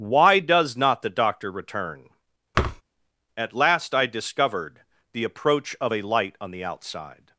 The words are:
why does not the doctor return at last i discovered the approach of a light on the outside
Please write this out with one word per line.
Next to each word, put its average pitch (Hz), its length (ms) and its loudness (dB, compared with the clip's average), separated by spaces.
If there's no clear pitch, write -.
why 151 380 6
does 160 360 2
not 131 280 2
the 110 80 -4
doctor 104 400 0
return 87 560 -8
at 113 160 -6
last 151 420 0
i 131 120 2
discovered 110 760 -4
the 113 140 -4
approach 147 560 -2
of 117 120 -2
a 107 120 -2
light 104 360 -2
on 95 120 -12
the 90 120 -12
outside 76 760 -12